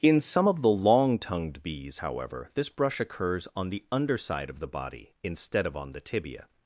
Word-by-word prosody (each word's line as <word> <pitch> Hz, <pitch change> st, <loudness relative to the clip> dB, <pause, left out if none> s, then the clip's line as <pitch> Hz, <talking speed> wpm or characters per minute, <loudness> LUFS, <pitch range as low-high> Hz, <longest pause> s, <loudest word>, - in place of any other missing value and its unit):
In 155 Hz, 0 st, +8 dB
some 180 Hz, +6 st, +8 dB
of 180 Hz, -7 st, +2 dB
the 115 Hz, -, +6 dB
long 110 Hz, +5 st, +5 dB
tongued 80 Hz, -5 st, -6 dB
bees, 70 Hz, -5 st, -8 dB
however, 65 Hz, -1 st, -7 dB
this 145 Hz, +1 st, -2 dB
brush 140 Hz, -3 st, -1 dB
occurs 90 Hz, -6 st, -3 dB
on 95 Hz, -1 st, -4 dB
the 100 Hz, -, -7 dB
underside 135 Hz, -2 st, -1 dB
of -, -, -14 dB
the -, -, -7 dB
body -, -, -10 dB
instead 85 Hz, -3 st, -2 dB
of 70 Hz, -, -5 dB
on 70 Hz, -2 st, -10 dB
the -, -, -12 dB
tibia. -, -, -6 dB
100 Hz, 200 wpm, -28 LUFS, -, -, In